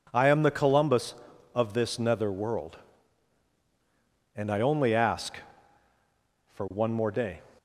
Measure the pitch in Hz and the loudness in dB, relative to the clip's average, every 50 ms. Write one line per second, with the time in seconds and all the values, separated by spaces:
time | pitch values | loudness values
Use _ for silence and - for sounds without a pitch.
0 | _ - - 120 131 143 147 151 151 143 143 - 147 139 135 143 151 151 127 117 | _ -2 0 4 4 6 4 4 4 0 2 2 2 4 4 4 4 4 2 0
1 | - - - - - - - - - _ _ 123 120 104 101 120 117 - - - | 0 -4 -14 -18 -20 -20 -20 -20 -20 _ _ -2 -2 0 0 -2 -2 -2 -4 -2
2 | 117 117 117 101 110 104 95 92 104 113 117 90 76 80 - - - _ _ _ | 0 0 0 0 0 -4 -4 -4 -4 -4 -4 -6 -8 -10 -16 -20 -20 _ _ _
3 | _ _ _ _ _ _ _ _ _ _ _ _ _ _ _ _ _ _ _ _ | _ _ _ _ _ _ _ _ _ _ _ _ _ _ _ _ _ _ _ _
4 | _ _ _ _ _ _ _ 104 104 104 104 101 113 139 156 151 139 117 110 113 | _ _ _ _ _ _ _ -8 -4 -2 -2 0 0 0 2 2 2 2 4 4
5 | 117 107 92 - - - - - - - - - _ _ _ _ _ _ _ _ | 2 2 0 -2 -8 -14 -14 -16 -20 -20 -20 -20 _ _ _ _ _ _ _ _
6 | _ _ _ _ _ _ _ _ _ _ _ - 101 95 92 101 113 110 113 113 | _ _ _ _ _ _ _ _ _ _ _ -10 -10 -8 -4 -4 -2 -2 -2 -2
7 | 110 107 101 123 120 98 82 78 - - - _ | -2 -2 -2 -4 -6 -6 -8 -14 -20 -20 -20 _